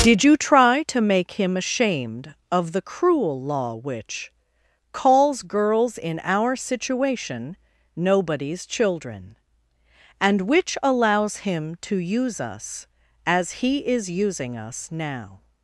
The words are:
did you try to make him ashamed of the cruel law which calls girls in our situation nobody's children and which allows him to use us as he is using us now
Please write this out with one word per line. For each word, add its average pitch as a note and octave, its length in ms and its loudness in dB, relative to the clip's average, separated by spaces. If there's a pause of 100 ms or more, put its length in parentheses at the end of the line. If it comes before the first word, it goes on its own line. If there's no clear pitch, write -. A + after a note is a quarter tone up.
did A#3 220 6
you D4 140 8
try C4+ 460 6
to B3 180 -2
make F#3+ 300 2
him F#3 260 0
ashamed C#3+ 760 -2 (160)
of F3 220 0
the F#3 100 -2
cruel A3 600 0
law C3 340 -4
which A#2 560 -10 (640)
calls C4+ 480 4
girls G#3+ 560 0
in E3 260 -6
our G#3+ 320 0
situation A#3+ 1000 -4 (400)
nobody's E3 680 0
children B2 720 -4 (800)
and G3 260 4
which D4 380 2
allows G#3+ 600 2
him E3 380 -4
to G3+ 160 -2
use G#3 420 -2
us - 480 -10 (380)
as F3 340 0
he C4 260 -2
is A#3 240 -2
using E3+ 460 -2
us A2+ 340 -12
now C3+ 520 -8 (220)